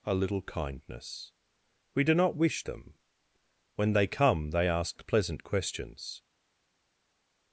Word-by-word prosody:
A 100 - 0
little 95 +1 0
kindness. 70 -7 -9 0.6
We 140 - +4
do 160 +2 +5
not 180 0 +3
wish 160 +1 +1
them. - - -11 0.8
When 105 0 +1
they 100 -2 +4
come 115 - +2
they 85 +2 +2
ask 85 0 -2
pleasant - - 0
questions. - - -5
100 Hz, 120 wpm, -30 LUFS, 85-140 Hz, 0.8 s, do